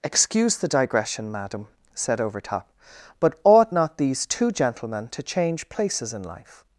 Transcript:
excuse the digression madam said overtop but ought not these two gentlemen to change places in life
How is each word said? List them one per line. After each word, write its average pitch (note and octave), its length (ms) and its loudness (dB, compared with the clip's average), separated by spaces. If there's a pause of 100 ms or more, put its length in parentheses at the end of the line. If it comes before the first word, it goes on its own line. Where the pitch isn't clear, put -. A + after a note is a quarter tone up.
excuse - 540 0
the F3 100 -2
digression A#2+ 640 0
madam G#2 360 -10 (260)
said A#2 260 -2
overtop G#2 480 -6 (520)
but - 240 2
ought A3 320 8
not E3 240 0
these C3+ 300 -2
two A#3+ 260 0
gentlemen A#2 580 -2
to - 140 -10
change E3 460 -2
places - 440 -4
in G2+ 100 -10
life - 420 -16 (140)